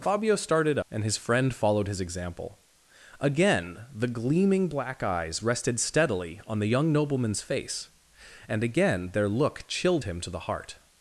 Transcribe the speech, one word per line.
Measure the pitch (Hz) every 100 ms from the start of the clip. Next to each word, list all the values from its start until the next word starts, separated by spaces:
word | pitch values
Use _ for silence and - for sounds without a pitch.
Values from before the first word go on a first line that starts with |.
Fabio | 180 208 220
started | 202 - 160 156 135 -
and | 110
his | 107 -
friend | - 120 131
followed | 117 107 104 98
his | 95
example. | 87 87 87 85 85 - _ _ _ - - -
Again | 143 139 196 123 87 90 120
the | 110 123
gleaming | 120 120 165 196 190 180
black | 143 123 131
eyes | 110 87 82 82
rested | 107 120 - 120
steadily | - 156 156 95 87 92 -
on | 107
the | 107
young | 123 160
nobleman's | 147 147 135 117 101
face, | - 131 - - - _ _ - - - -
and | 110
again | 117 120 190 95 90
their | 104 104
look | 110 139 - -
chilled | - 180 170
him | 110 87
to | 92
the | 87 -
heart. | 90 - - _ _